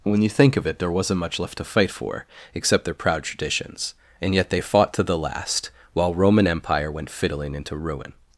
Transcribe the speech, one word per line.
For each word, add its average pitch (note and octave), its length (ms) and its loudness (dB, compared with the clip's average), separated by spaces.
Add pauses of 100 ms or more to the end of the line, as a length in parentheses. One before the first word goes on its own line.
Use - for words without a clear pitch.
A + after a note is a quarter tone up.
When G#2 180 2
you G#2+ 80 2
think C#3 280 6
of E2 80 -2
it, D#2 140 -4
there F2 120 -2
wasn't F#2 280 0
much E2+ 200 -6
left F2 200 -6
to - 40 -8
fight - 280 2
for, - 360 -8 (300)
except - 300 0
their E2 80 -4
proud D#2+ 300 -2
traditions. - 720 -8 (260)
And F#2+ 120 0
yet F#2+ 180 2
they F2+ 100 0
fought - 340 2
to G2+ 80 0
the F2 140 0
last... - 540 -6 (220)
while F2 220 0
Roman G2 320 6
Empire D#2 440 -2
went D2+ 180 -10
fiddling D2 460 -4
into D2 200 -8
ruin." D#2 380 -8 (240)